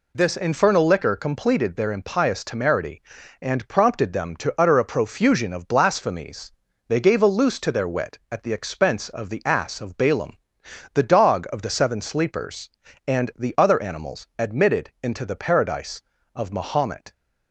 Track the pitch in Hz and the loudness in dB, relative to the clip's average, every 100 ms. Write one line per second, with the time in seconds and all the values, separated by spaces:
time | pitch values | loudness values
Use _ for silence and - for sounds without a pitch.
0 | _ 131 175 - 175 156 202 190 160 190 | _ 0 0 0 -4 2 4 6 4 4
1 | 117 98 147 147 233 247 107 87 107 101 | 2 -2 -4 -2 0 2 0 -2 -4 -4
2 | - 190 151 95 - 117 135 120 80 78 | -4 0 0 -2 -8 -2 0 0 -2 -12
3 | _ - - _ 131 131 - - 226 - | _ -20 -20 _ -4 -4 0 2 2 2
4 | 107 92 85 85 147 - 170 139 113 135 | -2 -2 -6 -6 -6 2 4 4 2 -2
5 | 110 - 233 185 107 90 90 123 180 - | -2 2 2 2 -2 -6 0 2 2 0
6 | - 87 71 71 - _ _ _ _ 117 | -6 -6 -10 -16 -18 _ _ _ _ 4
7 | 151 226 208 196 269 - - 113 90 85 | 4 6 4 4 0 0 -2 -2 -2 -4
8 | - - _ 117 117 107 - - 190 107 | -6 -10 _ -10 -6 -6 -8 0 0 0
9 | - - 101 107 131 147 - - 98 - | -8 -12 -10 -6 -2 -2 -4 -12 -12 0
10 | 131 139 73 - _ _ - - - - | 0 0 -4 -14 _ _ -20 -20 -4 -2
11 | 120 180 202 110 90 107 101 - 131 113 | 4 6 6 2 -2 -8 -6 0 0 0
12 | - 147 165 - 60 - - _ _ _ | -6 -4 -2 -4 -10 -12 -18 _ _ _
13 | - 131 123 - 120 - 190 175 101 80 | -2 0 -2 -4 -2 2 4 4 0 -6
14 | 73 64 - - 107 117 196 104 - _ | -10 -12 -14 -6 -4 2 2 2 -6 _
15 | 123 107 110 95 - 170 110 71 - - | -6 -6 -8 -6 0 2 2 -4 -8 -16
16 | _ _ _ - 101 92 - 147 127 - | _ _ _ -10 -6 -6 -2 -2 -2 -6
17 | - _ _ _ _ | -16 _ _ _ _